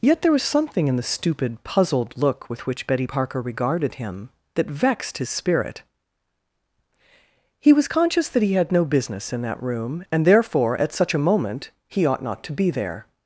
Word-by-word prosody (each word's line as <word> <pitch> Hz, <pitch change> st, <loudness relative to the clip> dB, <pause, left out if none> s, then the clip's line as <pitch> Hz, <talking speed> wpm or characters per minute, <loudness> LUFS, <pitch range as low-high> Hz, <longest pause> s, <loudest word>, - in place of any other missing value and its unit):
Yet 295 Hz, +8 st, +4 dB
there 335 Hz, -, +5 dB
was 280 Hz, -3 st, +3 dB
something 295 Hz, -, +1 dB
in 130 Hz, -, +1 dB
the 125 Hz, -, -2 dB
stupid 130 Hz, -7 st, -2 dB
puzzled 155 Hz, -11 st, 0 dB
look 140 Hz, -3 st, -1 dB
with 120 Hz, 0 st, -8 dB
which 130 Hz, 0 st, -5 dB
Betty 130 Hz, -1 st, 0 dB
Parker 130 Hz, 0 st, -3 dB
regarded 125 Hz, +5 st, -2 dB
him, 105 Hz, -1 st, -9 dB, 0.2 s
that 165 Hz, -, 0 dB
vexed 195 Hz, -, -1 dB
his -, -, -4 dB
spirit. -, -, -1 dB, 1.8 s
He 295 Hz, 0 st, +8 dB
was 295 Hz, -1 st, +2 dB
conscious 335 Hz, 0 st, +2 dB
that 245 Hz, -, +1 dB
he 200 Hz, -2 st, +2 dB
had 180 Hz, -2 st, +1 dB
no 175 Hz, -1 st, +4 dB
business 125 Hz, -8 st, -2 dB
in 120 Hz, -1 st, -4 dB
that 115 Hz, +1 st, -6 dB
room, 125 Hz, +8 st, -5 dB
and 160 Hz, 0 st, +2 dB
therefore 185 Hz, -, +5 dB
at 150 Hz, +1 st, 0 dB
such 180 Hz, -1 st, +1 dB
a 155 Hz, -, +1 dB
moment 185 Hz, +9 st, 0 dB, 0.2 s
he 185 Hz, -7 st, +1 dB
ought 130 Hz, -1 st, 0 dB
not 110 Hz, -2 st, -6 dB
to 155 Hz, -, -7 dB
be 185 Hz, +4 st, +1 dB
there. 95 Hz, -, -6 dB
145 Hz, 190 wpm, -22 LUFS, 125-190 Hz, 1.8 s, He